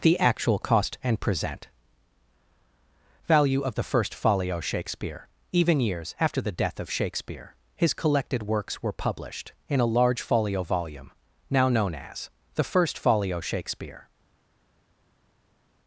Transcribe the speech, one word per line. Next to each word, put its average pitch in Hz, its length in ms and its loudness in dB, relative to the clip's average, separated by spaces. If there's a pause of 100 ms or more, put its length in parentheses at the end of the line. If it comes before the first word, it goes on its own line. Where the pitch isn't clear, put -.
THE 160 180 4
ACTUAL 117 380 2
COST - 460 0
AND 123 160 0
PRESENT 85 480 -4 (1600)
VALUE 143 340 4
OF 123 140 -2
THE 117 80 0
FIRST - 320 0
FOLIO 92 440 2
SHAKESPEARE - 680 -6 (240)
EVEN 170 280 4
years 92 400 -2
after 156 220 0
the 101 100 -2
death 90 280 -2
of 90 100 -6
Shakespeare, - 680 -6 (200)
his - 180 2
collected 143 480 0
works 107 400 -4
were 107 120 -2
published - 600 -6 (160)
in 139 100 2
a 123 60 4
large 120 380 2
folio 104 400 2
volume, 80 480 -4 (400)
now 131 180 4
known 104 240 2
as" - 380 -12 (240)
The 151 80 0
First - 340 0
Folio 101 440 0
Shakespeare." - 680 -8 (1800)